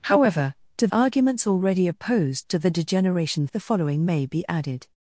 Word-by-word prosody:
However, 155 - +3 0.2
to 230 - +3
arguments 260 +1 +2
already 190 -1 +2
opposed 170 - -2
to 185 - 0
the 180 +3 +1
degeneration 170 -3 0
the 220 - -4
following 165 -7 -1
may 155 -6 0
be 160 +7 -5
added. 140 -6 -5
180 Hz, 155 wpm, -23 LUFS, 155-210 Hz, 0.2 s, However